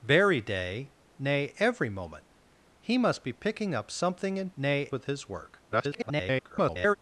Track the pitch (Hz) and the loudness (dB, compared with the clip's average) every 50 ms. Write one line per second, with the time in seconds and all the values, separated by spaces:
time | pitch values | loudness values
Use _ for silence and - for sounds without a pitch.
0 | - 110 139 175 202 202 175 123 107 - 101 92 90 90 95 117 139 139 _ _ | 2 4 4 6 6 6 4 2 0 -2 -4 -2 -2 -4 -6 -6 -8 -10 _ _
1 | _ _ _ - 135 139 143 143 143 147 - - 202 240 240 - 147 113 98 98 | _ _ _ -4 -2 0 0 0 0 -4 -2 0 0 0 2 0 -2 -2 -2 -6
2 | 90 80 78 78 _ _ _ _ _ _ _ _ _ _ _ _ - - 233 254 | -8 -10 -12 -16 _ _ _ _ _ _ _ _ _ _ _ _ -4 0 2 4
3 | 233 185 139 - - 131 117 - - 202 214 - 214 196 151 110 101 - - - | 4 4 2 0 -4 -8 -8 -2 -2 -4 -2 0 -2 -2 -2 -2 -4 -6 -4 -2
4 | 175 180 185 - - 196 190 190 196 180 - 139 139 139 143 143 143 - - 123 | 0 -2 0 -2 -4 -4 -4 -4 -6 -6 -6 -2 0 2 2 2 0 -2 -4 -6
5 | - - 139 139 - - 95 82 - - - - _ _ 104 113 - 143 147 - | -4 -4 -6 -6 -6 -8 -10 -10 -10 -14 -20 -20 _ _ -2 0 0 0 -6 -6
6 | - - 143 147 - - 131 131 _ - - - 180 139 - - - 208 202 - | -6 -4 -2 -2 0 0 -2 -2 _ -4 -2 0 0 0 2 2 2 2 2 4